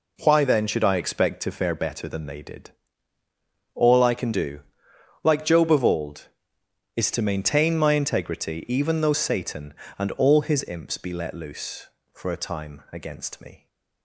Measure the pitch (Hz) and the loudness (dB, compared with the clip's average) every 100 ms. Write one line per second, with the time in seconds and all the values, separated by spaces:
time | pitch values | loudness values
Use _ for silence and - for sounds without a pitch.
0 | _ _ 147 151 135 113 107 117 104 95 | _ _ 2 4 4 2 2 2 2 2
1 | 85 - 90 87 - - 90 82 80 - | -2 0 0 0 -8 -2 -2 0 -4 -4
2 | 78 80 73 73 76 50 - _ _ _ | -8 -8 -8 -10 -12 -14 -16 _ _ _
3 | _ _ _ _ _ _ _ - 120 127 | _ _ _ _ _ _ _ 4 6 8
4 | 123 120 120 104 76 71 - _ _ _ | 4 2 -2 0 -2 -6 -16 _ _ _
5 | _ _ 156 151 151 165 160 151 120 82 | _ _ 0 0 4 4 6 4 4 2
6 | 73 73 - _ _ _ _ _ _ - | -2 -10 -20 _ _ _ _ _ _ -4
7 | - - 107 98 95 147 160 165 151 147 | -2 0 0 0 2 2 2 2 2 2
8 | 143 110 85 82 - 80 - 127 147 160 | 0 -2 -2 -6 -4 -6 -2 -2 0 0
9 | 156 147 - 107 - 76 73 - - - | 0 0 0 -2 -4 -8 -12 -14 -20 -6
10 | 98 - 131 151 147 143 - 85 76 - | -4 2 4 4 2 -2 -2 -10 -8 -8
11 | 90 87 82 85 78 78 - - - _ | -6 -4 -6 -6 -10 -10 -10 -12 -18 _
12 | _ - 92 85 - 80 76 71 - 85 | _ -8 -6 -4 -4 -6 -8 -14 -14 -10
13 | 80 76 - - - - _ _ _ _ | -10 -10 -10 -12 -18 -20 _ _ _ _